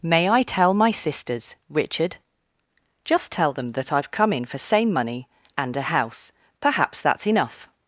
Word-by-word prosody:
'May 165 +2 +4
I 240 +4 +5
tell 185 -5 +3
my 220 +3 +4
sisters, 130 - -2
Richard?' 160 +3 -1 0.9
'Just 340 +2 +2
tell 155 -5 +1
them 130 -2 -7
that 135 +4 -5
I've 140 0 0
come 215 -1 +2
in 125 - -3
for 135 +2 -10
same 215 +8 +3
money 120 -3 -3 0.3
and 135 -3 -3
a 140 - -2
house, - - -2 0.3
perhaps 290 -1 +2
that's - - +1
enough. 215 0 0
165 Hz, 170 wpm, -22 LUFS, 135-210 Hz, 0.9 s, I